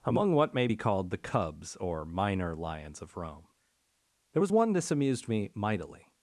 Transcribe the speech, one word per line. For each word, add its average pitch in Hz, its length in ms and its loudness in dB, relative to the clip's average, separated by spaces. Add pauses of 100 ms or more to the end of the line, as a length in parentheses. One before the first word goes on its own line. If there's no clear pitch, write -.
Among 202 300 4
what 151 220 2
may 123 120 2
be 117 120 2
called 98 340 0
the - 80 -4
Cubs 80 580 -4
or 82 280 -4
minor 90 500 0
Lions 78 480 -8
of - 140 -14
Rome, 78 320 -10 (840)
there 160 100 2
was 196 120 2
one 220 220 4
this 180 180 0
amused 139 380 2
me 107 260 0
mightily. 101 540 -2 (160)